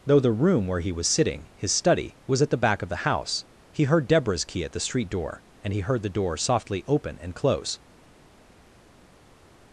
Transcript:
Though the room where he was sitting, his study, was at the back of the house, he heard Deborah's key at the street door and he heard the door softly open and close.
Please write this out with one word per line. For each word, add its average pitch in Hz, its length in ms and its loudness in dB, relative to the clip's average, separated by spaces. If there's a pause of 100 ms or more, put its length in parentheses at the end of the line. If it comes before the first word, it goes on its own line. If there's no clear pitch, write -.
Though 143 140 6
the 123 120 4
room 127 340 2
where 90 140 -2
he 90 120 -2
was 85 160 -4
sitting, 110 460 0
his - 180 -4
study, 117 540 0
was 131 160 0
at 147 80 2
the 143 80 0
back 113 240 2
of 95 80 -8
the 95 180 -4
house, - 380 -4 (260)
he - 120 0
heard 143 240 2
Deborah's 110 380 2
key - 180 -6
at 73 80 -6
the 85 80 -6
street 107 300 -4
door 87 340 -6 (200)
and 98 100 -2
he 104 80 -2
heard 113 200 0
the 104 80 -4
door 92 280 0
softly 107 500 -2
open 131 320 -2
and 90 160 -10
close. - 440 -2 (1900)